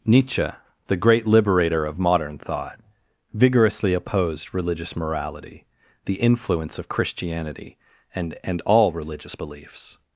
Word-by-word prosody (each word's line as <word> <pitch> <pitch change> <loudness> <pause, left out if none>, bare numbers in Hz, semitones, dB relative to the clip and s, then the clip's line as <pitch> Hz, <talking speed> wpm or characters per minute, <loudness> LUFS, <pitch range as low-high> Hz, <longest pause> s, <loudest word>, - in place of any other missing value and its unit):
Nietzsche, 130 +4 +4 0.4
the 95 - +1
great 115 +4 +4
liberator 90 -8 +4
of 75 +3 -7
modern 85 -5 +1
thought, - - -7 0.5
vigorously 110 -5 +4
opposed 90 -3 -2
religious 85 -2 -4
morality, 80 -1 -6 0.4
the 95 -1 -3
influence 120 -10 +1
of - - -8
Christianity, 80 -4 -5 0.4
and 85 -3 -5
and 90 -3 -3
all 105 -4 +5
religious 80 -2 -9
beliefs. 75 0 -11
90 Hz, 120 wpm, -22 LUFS, 80-110 Hz, 0.5 s, all